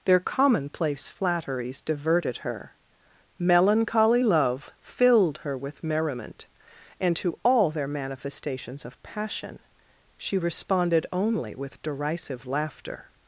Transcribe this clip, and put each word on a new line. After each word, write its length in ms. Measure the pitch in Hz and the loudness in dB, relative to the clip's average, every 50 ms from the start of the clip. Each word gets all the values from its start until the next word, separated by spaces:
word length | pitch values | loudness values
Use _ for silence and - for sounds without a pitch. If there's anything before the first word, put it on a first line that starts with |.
| _ | _
Their 140 | - 185 180 | 4 4 4
commonplace 880 | 185 - - - 277 269 233 156 139 143 - - 175 151 143 - - | 2 -2 0 2 4 4 4 2 0 -6 -4 -2 -2 -2 -2 -4 -8
flatteries 720 | - - - 196 180 175 170 - - 135 127 120 123 131 - | -14 -8 -4 -2 -2 -2 -2 -4 -4 -4 -4 -4 -6 -8 -6
diverted 580 | _ - 156 143 143 160 165 175 165 135 117 | _ -4 -4 -2 2 2 2 2 2 -2 -6
her; 380 | - - 127 117 104 - - _ _ _ _ _ _ _ _ _ _ _ _ _ | -4 -6 -6 -6 -6 -10 -14 _ _ _ _ _ _ _ _ _ _ _ _ _
melancholy 880 | - 175 180 175 175 185 202 214 226 226 - - 226 220 220 240 247 | -2 2 4 6 6 6 4 4 2 0 2 2 4 4 4 4 4
love 500 | 254 226 175 156 139 123 127 139 - - - _ | 4 4 4 4 2 2 0 -4 -8 -16 -20 _
filled 580 | _ - - - 247 247 247 220 190 160 143 - | _ -20 0 2 4 6 6 6 4 2 0 -4
her 180 | - 147 135 | -6 -6 -4
with 260 | 127 135 139 - - | -4 -6 -8 -8 -6
merriment; 640 | - 156 156 156 160 156 127 120 - - - - - _ _ _ _ - - - - - - _ | -4 -2 0 0 0 0 -2 -4 -6 -10 -14 -16 -20 _ _ _ _ -20 -20 -20 -20 -20 -8 _
and 160 | 190 175 170 | 0 0 0
to 200 | - - 180 - _ | 2 0 -2 -4 _
all 280 | _ 240 262 247 196 156 | _ 2 4 4 2 2
their 160 | 151 156 139 | 0 -2 -4
manifestations 1000 | 143 147 147 135 135 135 127 - 139 - - - 147 131 127 - - 135 143 - | -2 -2 -4 -4 -6 -8 -6 -8 -8 -8 -6 -6 -6 -6 -6 -8 -10 -10 -10 -12
of 160 | 127 - _ | -14 -14 _
passion 560 | - - - 214 214 214 - - - - - - _ _ _ _ _ _ _ _ _ _ _ | -20 -12 -8 -6 -6 -6 -6 -10 -10 -12 -14 -16 _ _ _ _ _ _ _ _ _ _ _
she 200 | _ - - 202 | _ -6 -2 -2
responded 680 | 185 165 170 175 - - - 196 180 175 175 170 160 151 - | 0 0 0 -4 -4 -2 0 2 2 2 2 2 2 0 0
only 420 | - 180 202 226 233 170 120 107 92 | -2 0 0 0 0 -2 -4 -6 -6
with 260 | - 139 135 - - | -8 -8 -10 -10 -8
derisive 640 | - 160 143 135 147 151 165 170 - - 135 123 127 | -6 -6 -4 -4 -4 -4 -4 -4 -6 -8 -8 -8 -6
laughter. 640 | 123 135 147 151 151 - - _ - - - - - _ _ _ | -4 -2 -2 -2 -4 -8 -12 _ -12 -12 -12 -14 -20 _ _ _